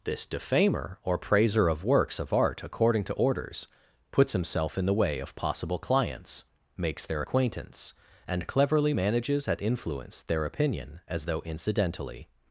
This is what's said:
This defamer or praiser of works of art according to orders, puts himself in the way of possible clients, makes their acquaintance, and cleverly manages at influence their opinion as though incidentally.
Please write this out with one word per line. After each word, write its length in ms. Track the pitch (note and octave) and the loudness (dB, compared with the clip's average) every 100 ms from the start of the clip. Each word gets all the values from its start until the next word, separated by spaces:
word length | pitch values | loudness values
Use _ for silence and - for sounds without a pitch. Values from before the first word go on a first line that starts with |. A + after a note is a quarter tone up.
This 220 | - - | -4 -4
defamer 720 | - - - C3+ G3+ F2 D2 F2+ | -4 -6 0 2 2 0 -4 -6
or 140 | - F2+ | -2 -2
praiser 500 | - G#2 A2 G#2 F2 | 4 4 6 6 4
of 160 | D#2 | 2
works 360 | G2 C3+ - - | 2 2 2 -2
of 140 | C#2+ | 0
art 300 | A2 F#2+ - | 2 2 -2
according 400 | F#2+ - A#2 A2 | -12 0 2 2
to 80 | G2 | -2
orders, 540 | - B2+ A#2 - - - _ _ _ _ | 0 2 0 -4 -8 -10 _ _ _ _
puts 220 | - C3+ | 2 4
himself 440 | F#2+ E2+ E2+ D#2+ - | 2 0 0 0 0
in 80 | |
the 80 | F#2 | 0
way 260 | G2+ F2+ C#2 | 2 2 0
of 160 | C#2+ | -6
possible 440 | - D#2 - D#2+ F2 | -4 -2 -2 -2 -4
clients, 680 | - C3 G2+ B1 - - - _ _ | 0 0 0 -6 -6 -6 -8 _ _
makes 300 | - E2+ D#2 | -4 -2 -2
their 160 | - D#2 | -4 -4
acquaintance, 760 | - C3 B2+ - - - - - _ - - | 0 0 0 -2 -8 -6 -6 -8 _ -18 -4
and 200 | F2+ - | -4 0
cleverly 460 | C3+ C#3 D3+ D3 | 2 4 4 2
manages 580 | C#3 F#2+ A#2 A#2+ C#3+ B2 | 2 2 0 0 -2 0
at 120 | E2+ | 0
influence 600 | G#2 A#2+ E2+ C#2+ A1+ - | 0 -2 -2 -6 -6 -10
their 220 | - D#2+ | -2 0
opinion 560 | D2+ - D3 E2+ C#2 D#2 - | 0 0 -2 -2 -6 -14 -6
as 180 | E2+ | -4
though 160 | D#2+ D#2+ | -2 -4
incidentally. 880 | E2 D#2 - G#2+ F2+ - C2+ A#1+ - _ _ | -4 -4 -2 0 0 -2 -8 -10 -16 _ _